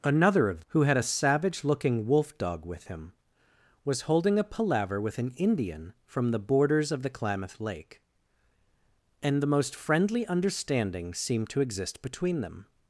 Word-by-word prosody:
Another 155 Hz, -, +5 dB
of 80 Hz, -4 st, -7 dB
who 155 Hz, -, +3 dB
had 145 Hz, -1 st, +5 dB
a 125 Hz, -, +4 dB
savage 145 Hz, +9 st, +1 dB
looking 140 Hz, -6 st, +1 dB
wolf 150 Hz, +3 st, +2 dB
dog 85 Hz, -2 st, -5 dB
with 85 Hz, 0 st, -12 dB
him, 80 Hz, +2 st, -13 dB, 0.7 s
was 135 Hz, -3 st, -1 dB
holding 170 Hz, +7 st, +3 dB
a 210 Hz, -, +3 dB
palaver 110 Hz, -, -1 dB
with 110 Hz, +1 st, -4 dB
an 125 Hz, +1 st, -3 dB
Indian 105 Hz, -, -1 dB
from 120 Hz, -3 st, -2 dB
the 115 Hz, -2 st, 0 dB
borders 145 Hz, +7 st, +3 dB
of 140 Hz, -4 st, -2 dB
the 135 Hz, -, -3 dB
Klamath 100 Hz, -4 st, -5 dB
Lake; 110 Hz, -3 st, -9 dB, 1.2 s
and 145 Hz, 0 st, +2 dB
the 145 Hz, -, +1 dB
most 145 Hz, -2 st, +2 dB
friendly 210 Hz, +9 st, +1 dB
understanding 135 Hz, -, -1 dB
seemed 110 Hz, +4 st, -2 dB
to 140 Hz, -, 0 dB
exist 100 Hz, -4 st, -4 dB
between 160 Hz, +4 st, -3 dB
them. -, -, -11 dB
140 Hz, 165 wpm, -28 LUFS, 105-155 Hz, 1.2 s, Another